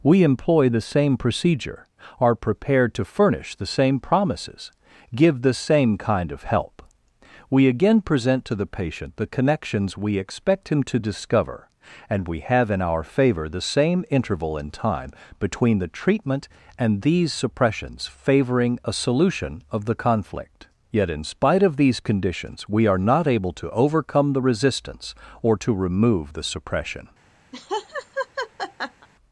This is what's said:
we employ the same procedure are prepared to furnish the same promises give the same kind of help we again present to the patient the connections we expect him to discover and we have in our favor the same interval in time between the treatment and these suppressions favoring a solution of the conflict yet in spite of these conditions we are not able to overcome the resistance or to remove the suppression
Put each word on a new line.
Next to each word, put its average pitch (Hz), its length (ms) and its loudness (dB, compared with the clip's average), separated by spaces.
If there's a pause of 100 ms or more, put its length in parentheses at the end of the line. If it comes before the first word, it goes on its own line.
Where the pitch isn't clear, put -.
we 180 200 6
employ 147 460 4
the 113 120 2
same 143 340 0
procedure - 720 -2 (320)
are 120 140 4
prepared 120 640 0
to 120 100 -4
furnish - 480 0
the - 140 -10
same 135 320 2
promises - 720 -2 (420)
give 135 300 4
the 131 100 4
same 131 440 2
kind 90 340 -2
of 69 120 -12
help - 380 -4 (720)
we 135 160 6
again 190 340 4
present 131 440 0
to 120 100 -4
the 98 100 -4
patient 80 520 -10
the 107 100 -4
connections 127 720 -2
we 101 200 -2
expect - 520 -4
him 151 140 2
to - 140 -4
discover 104 720 -2 (400)
and 95 180 -2
we 82 140 -6
have 123 300 0
in 95 100 0
our 82 240 -2
favor 101 460 0
the 87 100 -8
same 165 500 -2
interval 82 460 -2
in 76 140 -8
time 73 420 -6 (260)
between 107 420 0
the 90 80 -4
treatment 143 600 -2 (300)
and 107 240 0
these 170 320 2
suppressions - 720 -2
favoring 123 800 2
a 110 80 -4
solution 127 760 0
of 107 140 -4
the 110 120 -2
conflict - 720 -4 (220)
yet 98 200 0
in 78 140 -6
spite 165 380 2
of 170 140 2
these 135 240 2
conditions - 680 -4
we 110 160 2
are 95 120 4
not 135 300 2
able 98 240 0
to - 200 -12
overcome 143 600 0
the 135 100 0
resistance 123 720 -2 (300)
or 110 140 4
to 117 180 -2
remove 92 640 0
the 76 80 -10
suppression - 680 -8 (2250)